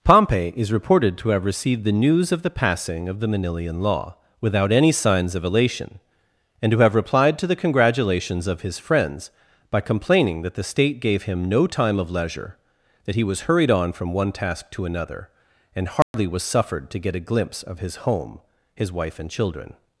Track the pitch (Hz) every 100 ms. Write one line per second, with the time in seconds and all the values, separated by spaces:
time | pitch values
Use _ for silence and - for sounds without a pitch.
0 | - 202 202 104 85 123 104 110 - 185
1 | 110 90 113 101 98 - 131 120 107 104
2 | 131 165 180 170 175 - 110 85 - 82
3 | 90 98 110 104 87 85 85 82 104 80
4 | - - _ _ 113 98 98 117 160 147
5 | 110 92 90 90 90 107 123 - - 95
6 | _ _ _ _ _ _ 110 113 113 110
7 | - 135 143 151 175 180 175 135 117 120
8 | 107 90 - 90 92 87 95 - - 156
9 | 80 71 - _ _ _ _ 107 - 107
10 | - 190 117 80 87 - 95 - 143 127
11 | 120 101 - 90 90 110 180 - 113 101
12 | 85 87 82 - - - _ _ _ _
13 | - 110 104 95 - 170 147 98 87 -
14 | 87 92 98 - 95 87 - - 90 87
15 | 80 - - _ _ _ _ - 92 -
16 | - 110 95 90 - 123 - 82 69 98
17 | 82 87 85 113 90 - - 90 90 -
18 | - 98 58 - _ _ _ - 101 87
19 | 80 - 80 - 104 76 50 - _ _